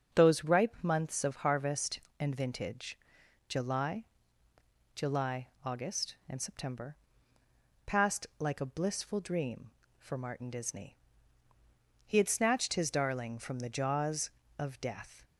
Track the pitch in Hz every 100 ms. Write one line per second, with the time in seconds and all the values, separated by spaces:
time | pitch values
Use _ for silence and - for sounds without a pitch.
0 | _ - 165 156 151 175 226 - 175 160
1 | 160 - 143 - 147 143 143 143 - -
2 | - _ 143 135 127 123 101 123 - -
3 | _ - - _ _ 135 123 131 143 208
4 | - _ _ _ _ _ _ _ _ -
5 | 143 139 131 127 127 _ 131 123 143 -
6 | - - - 131 - - 135 123 123 -
7 | _ _ _ _ _ _ _ _ - 202
8 | 202 - - _ 151 143 135 156 190 -
9 | - 208 180 175 135 110 113 _ _ _
10 | - 131 123 - 123 120 113 98 - _
11 | _ _ _ _ _ _ - _ _ _
12 | _ 214 196 - 220 247 - - 160 147
13 | 135 127 117 117 - 127 120 127 135 143
14 | 151 156 - _ _ - 147 127 123 98
15 | - - -